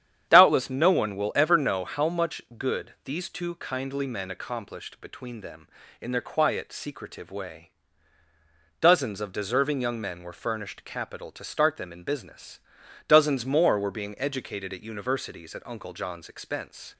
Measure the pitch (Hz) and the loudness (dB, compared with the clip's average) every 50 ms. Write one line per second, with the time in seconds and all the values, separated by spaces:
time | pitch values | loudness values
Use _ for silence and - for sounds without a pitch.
0 | _ _ _ _ _ _ 160 175 190 156 160 135 - - 131 135 160 185 185 139 | _ _ _ _ _ _ 10 10 12 10 6 2 0 0 0 4 4 4 6 4
1 | 107 107 98 95 101 104 - 135 151 151 175 160 139 113 98 95 90 - - - | 2 0 0 -2 -2 0 2 2 4 4 4 4 4 2 2 0 -2 -4 -2 0
2 | 147 165 175 170 165 160 - - - _ 120 107 131 131 110 92 82 - - _ | 0 0 2 0 0 -2 -2 -12 -14 _ -12 -4 -2 -2 -2 -2 -4 -8 -18 _
3 | _ 131 143 175 - - - - 175 175 175 _ - - 139 131 135 135 139 139 | _ -8 -6 -6 -8 -8 -8 -6 -6 -6 -6 _ -8 -6 -4 -4 -4 -4 -4 -4
4 | 139 135 117 101 95 92 92 - - - 123 117 101 - - 90 - - - _ | -4 -4 -4 -6 -6 -6 -8 -10 -6 -6 -6 -6 -6 -8 -12 -12 -12 -14 -16 _
5 | - 98 - - 127 123 120 110 95 85 80 80 78 _ _ - - - - _ | -16 -16 -14 -12 -10 -10 -10 -10 -10 -12 -14 -14 -18 _ _ -20 -20 -20 -16 _
6 | - 123 123 123 - - - - 156 135 110 95 - _ - - - 151 139 - | -6 -2 -2 -2 -4 -2 0 2 2 4 2 0 -4 _ -12 -10 -10 -10 -10 -10
7 | 110 101 - - 87 82 95 101 95 90 80 80 85 _ _ _ _ _ _ _ | -12 -12 -10 -12 -12 -8 -6 -6 -6 -6 -10 -14 -20 _ _ _ _ _ _ _
8 | _ _ _ _ _ _ _ _ _ _ _ _ _ _ _ _ - 170 180 - | _ _ _ _ _ _ _ _ _ _ _ _ _ _ _ _ 6 6 6 6
9 | 139 110 101 95 107 98 92 107 101 95 117 135 139 139 147 135 123 120 120 113 | 2 -4 -4 -4 -6 -4 -4 -4 -2 0 0 0 2 0 0 0 0 -2 -2 -4
10 | 107 95 87 87 87 87 87 - - 120 110 107 104 - - - _ - - 127 | -6 -6 -8 -8 -10 -12 -14 -6 -4 -4 -4 -4 -6 -10 -12 -14 _ -10 -8 -8
11 | 113 - - 90 90 82 _ - 98 - - - 151 156 147 - 95 87 85 87 | -6 -6 -8 -12 -12 -12 _ -12 -12 -8 0 2 2 2 2 -2 -10 -10 -10 -8
12 | 90 - 147 131 101 85 - - - - - - _ _ _ - - - - - | -4 -4 -4 -4 -6 -16 -18 -18 -18 -18 -20 -20 _ _ _ -20 -20 -20 -20 -20
13 | - - 151 156 147 147 139 123 110 131 139 156 175 156 110 104 101 101 98 107 | 4 6 8 8 8 6 0 0 0 2 4 4 6 6 4 4 2 -2 -2 -4
14 | 101 101 104 - 127 143 135 131 - - 110 101 95 92 95 90 101 113 110 104 | -6 -6 -6 -4 -4 -4 -4 -6 -8 -6 -8 -6 -6 -6 -8 -8 -10 -10 -10 -6
15 | 98 123 131 131 - - 87 90 82 82 - 98 - - 120 110 - 92 90 - | -2 -2 -2 -2 -4 -10 -12 -14 -14 -12 -12 -12 -10 -10 -10 -8 -8 -10 -8 -6
16 | 98 92 87 85 80 - - - - _ 147 135 92 - - - - - - | -6 -6 -6 -8 -12 -16 -16 -16 -10 _ -8 -8 -8 -12 -16 -18 -18 -18 -18